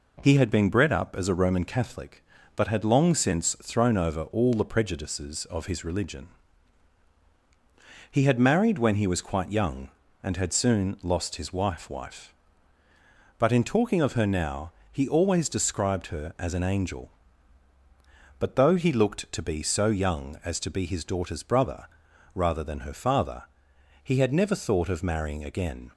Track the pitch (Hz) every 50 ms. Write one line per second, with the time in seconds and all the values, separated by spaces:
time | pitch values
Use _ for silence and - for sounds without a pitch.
0 | _ _ _ - - 139 139 139 131 107 104 107 104 95 82 117 143 156 113 85
1 | 95 - - 107 90 98 92 85 92 92 92 90 85 - - 127 113 - - -
2 | 69 - - - _ _ - - - _ _ - 104 104 110 104 98 107 113 135
3 | 165 175 165 - - - 85 85 82 - - - - - - 120 117 120 113 95
4 | 85 82 76 80 80 - - 110 120 127 123 107 101 - - 117 107 95 87 -
5 | - - - - 71 73 76 - - - 87 82 - - 87 - - 85 82 101
6 | 98 78 - 67 65 - - _ _ _ _ _ _ _ _ _ _ _ _ _
7 | _ _ _ _ _ _ _ _ _ _ _ _ _ _ _ _ - - - -
8 | - _ - 143 135 139 131 120 123 131 151 175 214 233 208 131 117 113 101 104
9 | 104 92 90 - - - - 98 87 78 101 107 104 80 65 65 65 - _ _
10 | _ _ _ _ - 98 92 92 95 87 - - - 123 117 104 95 95 101 -
11 | - 87 87 85 - - - - 76 - - 90 98 101 82 76 - - 69 65
12 | 64 - - - - - _ _ _ _ _ _ _ _ _ _ _ _ _ _
13 | _ _ _ _ _ _ _ _ 117 110 123 123 113 - - 214 240 233 214 175
14 | 151 120 - 123 107 101 98 90 82 73 69 69 78 85 _ _ - _ - -
15 | 135 - - 156 185 196 185 175 151 - - 107 - - - - 101 98 98 92
16 | - - 87 76 76 82 - - 92 85 85 90 90 92 98 98 92 82 - 64
17 | 62 - _ _ _ _ _ _ _ _ _ _ _ _ _ _ _ _ _ _
18 | _ _ - _ - - - _ - 113 - - 131 156 185 180 170 175 135 113
19 | 104 101 - - - _ - - 82 87 80 78 78 - - - 104 110 110 92
20 | 95 92 85 73 67 69 - - - 85 80 - - - - 98 92 80 95 82
21 | - - 98 90 90 - 85 76 - - 117 127 135 85 62 - - - _ _
22 | _ _ _ _ - - _ 92 87 85 80 80 76 76 76 71 62 71 71 -
23 | - 123 139 131 87 67 60 62 - _ _ _ _ _ _ _ _ _ - _
24 | _ - 131 131 131 123 135 170 208 202 196 - - - 104 90 85 90 92 82
25 | 98 90 80 80 78 76 73 76 73 71 - 98 90 80 64 62 62 62 _